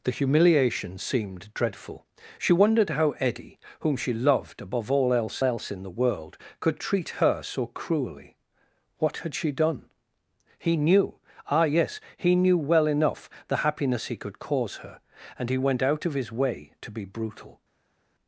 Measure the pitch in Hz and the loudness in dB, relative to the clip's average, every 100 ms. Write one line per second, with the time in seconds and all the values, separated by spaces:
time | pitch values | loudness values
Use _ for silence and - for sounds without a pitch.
0 | - - 135 151 175 156 127 - 92 95 | -4 -2 2 6 6 6 2 0 -8 -8
1 | - 123 101 92 107 - 117 - - 82 | -2 -2 -2 -8 -12 -2 -2 -4 -12 -14
2 | _ _ - - - 170 208 220 196 147 | _ _ -20 -6 2 4 6 4 2 2
3 | 156 - 131 - - - - - 160 135 | 0 2 -2 -2 -14 -20 -20 -4 -2 -2
4 | - 113 135 127 - - 98 120 107 139 | -2 0 2 2 -2 -14 -6 -6 0 0
5 | 127 120 110 - 131 117 - 95 95 98 | 2 0 -2 0 0 0 -6 -8 -8 0
6 | 123 92 80 - - - 165 156 - 196 | 0 0 -8 -16 -20 -2 -2 -2 -2 -2
7 | - - 156 85 98 - 120 - - 160 | -2 2 2 2 -4 -4 -4 -6 -2 -2
8 | 110 73 - _ _ _ _ _ _ _ | -2 -8 -18 _ _ _ _ _ _ _
9 | 156 - 160 - 156 135 156 156 - _ | -2 -2 -8 -4 -4 2 0 0 -10 _
10 | _ _ _ _ _ _ 165 165 147 196 | _ _ _ _ _ _ 0 2 6 4
11 | 120 - _ - - 151 160 156 131 - | 4 -6 _ -20 0 2 4 2 0 -4
12 | - - 180 180 185 180 139 165 156 147 | -16 -2 2 4 4 2 4 4 4 2
13 | 151 - - - - 135 151 - 135 123 | 2 0 -14 -20 -4 0 0 0 0 0
14 | - 117 104 - - 139 113 - - - | -4 -6 -8 -10 -4 -2 -2 -6 -14 -16
15 | _ - - - 120 131 135 127 135 151 | _ -20 -20 -8 -2 0 0 2 0 0
16 | 170 139 123 113 131 80 76 _ - 110 | -2 -4 -4 -2 -2 -2 -12 _ -12 -10
17 | 98 110 113 - - - _ _ _ _ | -8 -6 -6 -8 -20 -20 _ _ _ _
18 | _ _ | _ _